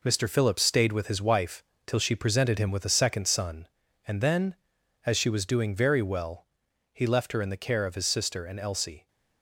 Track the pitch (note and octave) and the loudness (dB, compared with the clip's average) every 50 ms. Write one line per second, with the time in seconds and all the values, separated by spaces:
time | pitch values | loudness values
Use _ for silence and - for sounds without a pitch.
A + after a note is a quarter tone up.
0 | _ B2+ - - B2 G#2 - C#3+ C3+ A#2 F#2 - - - - B2 A2+ A2 G#2+ G#2+ | _ 0 0 0 -2 0 2 4 4 4 4 2 0 2 4 4 4 4 2 -2
1 | G2 - G#2+ F#2+ G2+ A2 A2+ G2+ F2+ - - - _ _ _ _ _ - - A2+ | -2 -2 -4 -2 2 2 2 2 0 -4 -8 -16 _ _ _ _ _ -2 -2 0
2 | - - A#2 - - A2+ G2+ B2+ C3+ A#2+ A2 G2+ G#2 G2 F#2+ G2 - G2 - - | 2 0 -2 0 0 2 2 2 2 2 2 0 0 0 -2 -2 -2 0 2 2
3 | C3+ A#2+ - G#2 F#2+ - - - F#2+ E2+ D#2 D#2+ E2 _ _ _ _ _ _ _ | 2 2 0 -2 -2 -2 -2 -2 -2 -6 -8 -12 -16 _ _ _ _ _ _ _
4 | _ - G#2 G2+ A#2 D3 E3 F3 F#3+ F#3+ F3+ _ _ _ _ _ _ _ _ _ | _ -6 -2 0 0 2 2 2 0 -2 -4 _ _ _ _ _ _ _ _ _
5 | _ A#2+ A2+ - - B2 G#2+ G#2 F#2+ - B2+ A#2+ A2+ G#2 G2 F#2 B2 C#3 D3 C3 | _ 0 0 2 2 0 0 0 -2 0 0 0 0 0 0 2 2 4 4 2
6 | G#2+ F#2+ F#2+ F2+ E2+ E2 E2+ - _ _ _ _ _ _ _ _ _ _ _ - | 2 0 -2 -4 -4 -6 -8 -12 _ _ _ _ _ _ _ _ _ _ _ -2
7 | B2+ A2+ A#2+ B2 - - - A2+ G2+ F#2+ G2 - - - B2 A2 G2+ F#2+ F2 G2 | 0 2 2 0 0 -2 -4 -2 -2 -2 -4 -6 -4 -2 -2 0 -2 -2 -4 -4
8 | F2+ - - A2+ G2+ - - F#2+ E2+ E2+ F#2+ G#2 G#2 G#2 G2 - - E2+ D#2 - | -2 -2 -2 -2 -2 -4 -6 -6 -8 -8 -10 -8 -6 -6 -4 -4 -6 -6 -8 -16
9 | _ _ _ _ _ _ _ _ | _ _ _ _ _ _ _ _